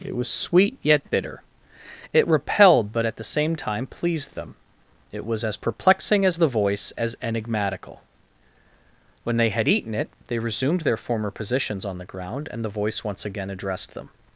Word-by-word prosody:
It 190 0 -8
was 125 0 -1
sweet 200 +9 +5
yet 150 -2 +2
bitter; - - -3 0.7
it - - +4
repelled 155 - +5
but 115 0 -1
at 115 - -3
the 110 - -9
same 150 +8 +1
time 115 -5 -4
pleased 160 0 -3
them; - - -11 0.6
it - - -9
was 115 0 -1
as 110 -2 -2
perplexing 190 - +2
as 180 -3 +3
the 165 -1 +4
voice 100 -6 +1
as 115 0 -2
enigmatical. 110 -4 -4 1.2
When 120 0 -1
they 115 -1 +3
had 110 +1 -2
eaten 110 - +1
it 105 - -3 0.2
they 120 -1 -4
resumed 125 +9 -1
their 140 -8 0
former 110 -3 -4
positions 105 -1 -2
on 95 -2 -7
the 90 - -13
ground, 105 +12 -8
and 115 -1 -6
the 110 -1 -7
voice 105 +1 -2
once 105 -2 -4
again 100 -1 -6
addressed 95 -1 -2
them. - - -13
115 Hz, 180 wpm, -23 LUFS, 105-150 Hz, 1.2 s, sweet